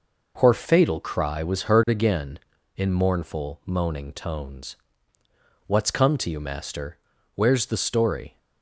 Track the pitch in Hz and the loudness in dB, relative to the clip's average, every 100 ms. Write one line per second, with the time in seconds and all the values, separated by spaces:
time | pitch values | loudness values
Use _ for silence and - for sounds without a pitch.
0 | _ _ _ - 123 113 - 170 147 80 | _ _ _ 4 6 6 2 4 4 0
1 | - - 76 76 80 92 - 110 113 110 | -4 -2 -2 -2 -2 -4 4 4 4 2
2 | 110 85 69 - _ _ _ - 95 92 | 2 0 -4 -12 _ _ _ -4 0 2
3 | 92 90 82 78 71 71 - 90 85 85 | 2 0 -4 -6 -8 -10 -6 -2 -2 -4
4 | 71 - 90 78 69 67 - - _ _ | -8 -8 -6 -6 -8 -12 -16 -18 _ _
5 | _ _ _ _ _ _ - 104 - - | _ _ _ _ _ _ 0 0 0 2
6 | 135 156 87 78 76 71 - - 73 - | 2 2 -4 -6 -6 -8 -8 -8 -10 -12
7 | _ _ _ - 110 131 - 107 - 117 | _ _ _ 0 2 2 0 -2 0 0
8 | 113 67 - _ _ _ | 0 -2 -8 _ _ _